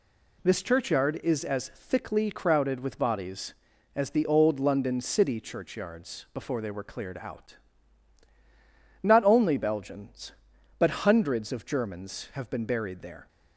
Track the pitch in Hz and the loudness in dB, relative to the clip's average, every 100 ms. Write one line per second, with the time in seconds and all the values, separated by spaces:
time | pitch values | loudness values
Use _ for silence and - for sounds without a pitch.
0 | _ _ _ _ 180 185 - 254 - 143 | _ _ _ _ 0 0 2 0 2 2
1 | 139 151 165 151 151 135 - - - - | 2 0 0 0 0 -4 -4 -18 -2 -2
2 | - 214 214 - 180 151 135 127 131 - | 0 -2 -2 -2 2 4 2 -2 -6 -2
3 | 123 104 92 95 - - _ _ _ 139 | -2 0 -6 -10 -12 -16 _ _ _ -6
4 | 139 151 151 151 156 139 139 139 127 127 | -2 -2 2 4 4 4 0 2 0 -2
5 | - - 165 113 - 113 90 113 90 85 | -2 0 2 0 -6 -12 -10 -10 -10 -12
6 | - - - - - 120 107 104 - - | -14 -18 -12 -12 -6 -4 -4 -8 -10 -10
7 | 95 90 104 67 - - _ _ _ _ | -8 -10 -12 -14 -20 -20 _ _ _ _
8 | _ _ _ _ _ _ _ _ _ _ | _ _ _ _ _ _ _ _ _ _
9 | 196 220 202 233 202 135 107 107 95 95 | 6 6 8 6 4 2 0 -2 -6 -14
10 | 101 - - - _ _ _ _ 165 - | -14 -16 -20 -20 _ _ _ _ 0 2
11 | 202 226 151 120 107 120 - 143 110 87 | 4 4 2 -2 -4 -10 -4 -4 -4 -8
12 | 98 - - 139 120 123 110 117 104 90 | -12 -12 -12 -10 -6 -6 -2 -2 -4 -8
13 | 90 78 - _ _ | -14 -16 -20 _ _